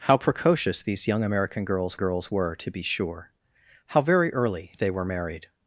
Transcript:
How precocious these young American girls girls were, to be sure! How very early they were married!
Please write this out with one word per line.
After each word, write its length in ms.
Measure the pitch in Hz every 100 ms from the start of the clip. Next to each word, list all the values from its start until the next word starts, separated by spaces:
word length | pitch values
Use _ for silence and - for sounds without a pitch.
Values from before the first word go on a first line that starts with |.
How 120 | - 135
precocious 640 | - - 160 165 98 90
these 260 | - 98 -
young 160 | 107
American 400 | 104 101 98 -
girls 360 | 95 92 90
girls 360 | - 95 90 -
were, 240 | 101 87
to 160 | 82 -
be 100 | 92
sure! 500 | 87 - 90 85 - _ _ _ _ _ _
How 140 | 151
very 320 | 139 180 170
early 400 | 131 120 87 87 -
they 100 | 101
were 160 | 92
married! 420 | 92 90 85 82 - _